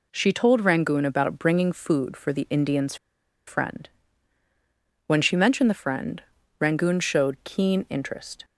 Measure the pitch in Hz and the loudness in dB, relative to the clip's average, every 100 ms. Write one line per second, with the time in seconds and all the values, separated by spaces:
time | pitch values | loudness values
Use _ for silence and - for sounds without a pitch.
0 | _ - 202 185 240 247 190 165 151 147 | _ -2 0 2 4 4 4 2 2 0
1 | 143 139 139 - 165 175 180 - - 147 | 0 0 -2 0 0 2 0 -4 -2 -2
2 | 127 - - 139 - 147 143 143 139 - | -2 -6 -6 -6 -2 -2 0 -2 -4 -8
3 | _ _ _ _ - - - - - _ | _ _ _ _ -8 -6 -6 -8 -20 _
4 | _ _ _ _ _ _ _ _ _ _ | _ _ _ _ _ _ _ _ _ _
5 | - 151 151 180 208 269 247 196 139 131 | 0 0 2 2 2 4 0 0 -4 -4
6 | - - _ _ _ _ 151 156 170 180 | -6 -10 _ _ _ _ 0 2 0 0
7 | - 160 135 139 - - 190 190 - 139 | 0 0 0 -2 -8 -2 0 0 -2 -8
8 | 131 - - - - | -6 -10 -14 -20 -20